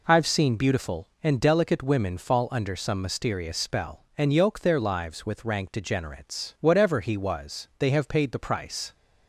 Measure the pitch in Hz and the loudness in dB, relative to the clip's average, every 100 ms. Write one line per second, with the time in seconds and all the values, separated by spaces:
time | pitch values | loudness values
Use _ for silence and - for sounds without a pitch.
0 | - 165 151 - 143 110 135 127 - 82 | 6 4 4 2 2 4 2 2 -2 -8
1 | - _ 160 131 147 160 165 165 135 139 | -10 _ 0 2 4 4 2 0 2 2
2 | 95 90 - 123 123 127 98 92 - 98 | 0 -4 0 0 0 -4 -4 -4 -4 -2
3 | 95 - 127 95 82 - - 113 90 - | -2 -2 -2 -2 -6 -6 -4 -4 -6 -12
4 | _ - 143 151 202 - 180 156 107 90 | _ -2 2 4 4 2 0 2 0 -2
5 | 85 - 107 104 113 104 92 113 92 98 | -4 -8 -8 -6 -2 -4 -4 -8 -4 -4
6 | 78 69 - - - _ 151 180 208 135 | -4 -12 -12 -10 -10 _ 4 4 4 2
7 | - 104 95 80 73 - - _ 139 147 | -2 -2 -2 -4 -8 -14 -16 _ 0 2
8 | 143 156 139 113 - 98 69 - - _ | 0 0 0 -4 -4 -6 -4 -10 -10 _
9 | _ _ | _ _